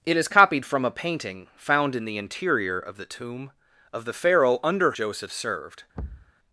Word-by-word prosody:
It 170 0 0
is 160 - +1
copied 190 -10 +6
from 140 -2 -2
a 120 - +1
painting 120 - -7
found 145 -2 0
in 115 -2 -6
the 110 -1 -7
interior 100 - -2
of - - -14
the - - -13
tomb 125 +3 -13 0.4
of 115 -1 -9
the 120 - -7
Pharaoh 130 -9 +3
under 180 +4 +1
Joseph 105 -1 -7
served. - - -7
130 Hz, 175 wpm, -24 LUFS, 110-165 Hz, 0.4 s, copied